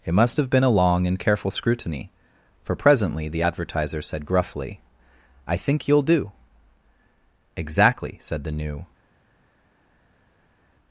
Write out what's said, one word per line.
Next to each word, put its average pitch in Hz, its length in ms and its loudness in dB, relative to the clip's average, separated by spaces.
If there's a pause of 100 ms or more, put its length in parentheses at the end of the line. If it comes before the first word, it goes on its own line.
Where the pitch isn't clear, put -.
It 165 80 -2
must 123 240 4
have 135 120 0
been 131 140 4
a 131 60 4
long 90 360 4
and 90 140 0
careful 104 320 0
scrutiny, 85 600 -4 (520)
for - 120 -4
presently 82 540 2
the 80 140 -2
advertiser 80 600 -2
said 76 240 -8
gruffly: 85 540 -2 (680)
"I 87 120 -2
think 147 320 -2
you'll 147 140 4
do." 143 280 0 (1300)
"Exactly," 90 640 0
said 73 240 -6
the 76 80 -4
new 76 340 -6 (2000)